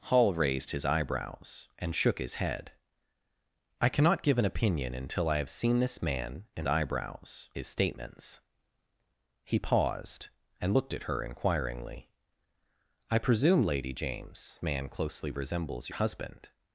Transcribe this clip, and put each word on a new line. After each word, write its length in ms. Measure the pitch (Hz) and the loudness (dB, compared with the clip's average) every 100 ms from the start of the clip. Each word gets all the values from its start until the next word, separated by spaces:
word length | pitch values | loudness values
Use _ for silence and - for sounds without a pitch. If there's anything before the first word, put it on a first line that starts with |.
Hall 280 | - 127 110 | 4 6 6
raised 380 | 82 73 67 - | 4 2 2 0
his 140 | 73 | 0
eyebrows 800 | 69 78 73 65 50 - - - - - | 2 2 0 -2 -4 -10 -8 -8 -10 -6
and 180 | 85 | -2
shook 220 | 82 123 - | 2 2 2
his 180 | 64 | -2
head. 360 | - 87 55 - _ _ _ _ _ _ _ _ _ _ _ | 0 -2 -2 -8 _ _ _ _ _ _ _ _ _ _ _
"I 100 | 123 | 0
cannot 340 | - 156 185 | 4 4 4
give 160 | 147 120 | 2 2
an 60 | |
opinion 500 | 104 - 110 80 64 | 2 2 2 2 -2
until 340 | 64 67 - 82 | -4 -4 0 2
I 80 | 76 | 2
have 120 | 71 | 0
seen 300 | - 117 120 | 0 2 2
this 220 | 123 - | 0 0
man 440 | 80 65 58 65 - - | 0 -2 -4 -8 -10 -4
and 100 | 80 | 0
eyebrows 840 | 80 71 65 50 - - - - | 2 2 -2 -4 -10 -8 -8 -8
his 140 | - - | -6 -4
statements." 760 | - 98 - 58 - - - _ _ _ _ _ _ _ _ _ _ - | 0 0 -2 -12 -6 -6 -6 _ _ _ _ _ _ _ _ _ _ -2
He 140 | 113 | -2
paused 680 | - 113 69 50 - - - _ _ _ | 2 2 2 -2 -4 -4 -6 _ _ _
and 160 | 92 | 2
looked 200 | 120 - | 2 0
at 100 | - | -8
her 200 | - 64 | -4 -4
inquiringly. 840 | 57 60 95 82 64 60 57 57 - _ _ _ _ _ _ _ _ _ _ | -4 -2 0 0 -2 -6 -8 -12 -16 _ _ _ _ _ _ _ _ _ _
"I 80 | 113 | -2
presume, 440 | - 113 143 127 | 2 4 6 4
Lady 300 | 95 71 64 | 4 0 -2
James, 680 | 65 71 57 50 - - - | -4 -6 -6 -10 -10 -10 -6
man 240 | 82 69 69 | -4 -2 -4
closely 440 | - 78 - 76 | -4 -2 -2 -4
resembles 580 | 67 71 87 78 62 - | -4 -2 -2 -2 -4 -6
husband?" 580 | - 110 - - - - _ _ | -2 -2 -2 -8 -10 -20 _ _